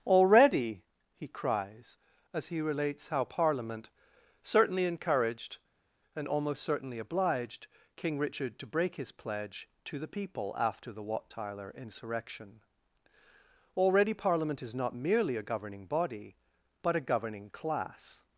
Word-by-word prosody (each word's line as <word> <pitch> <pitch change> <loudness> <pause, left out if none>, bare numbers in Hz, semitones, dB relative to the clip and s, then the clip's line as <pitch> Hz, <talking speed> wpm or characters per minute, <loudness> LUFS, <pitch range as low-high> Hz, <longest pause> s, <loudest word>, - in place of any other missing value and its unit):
"Already," 185 - +8 0.3
he - - -10
cries, 105 +3 -4 0.4
as - - -4
he 165 -2 -4
relates 145 -1 -2
how 140 -5 +1
Parliament 120 -8 -1 0.5
"certainly 185 -4 +4
encouraged, 115 -9 0 0.5
and 150 -2 -5
almost 145 -1 -1
certainly 135 -6 -3
obliged" 125 - -1 0.3
King 155 -4 -3
Richard 140 -5 -3
to - - -9
break 170 +3 -1
his 135 -5 -7
pledge 105 -2 -7 0.2
to 145 - -6
the 155 - -7
people 195 - -6
after 115 +2 -1
the 105 -1 -10
Wat 110 +1 -5
Tyler 100 -3 -8
insurrection: 110 -2 -8 1.2
Already 195 +3 +5
Parliament 160 -9 0
is 120 -2 -8
not 125 -1 -2
merely 170 - +2
a 110 - -4
governing 105 -3 -6
body, 125 - -3 0.5
but 170 -1 +2
a 155 -6 -1
governing 105 -3 -2
class. 155 -2 -6
135 Hz, 130 wpm, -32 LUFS, 110-165 Hz, 1.2 s, Already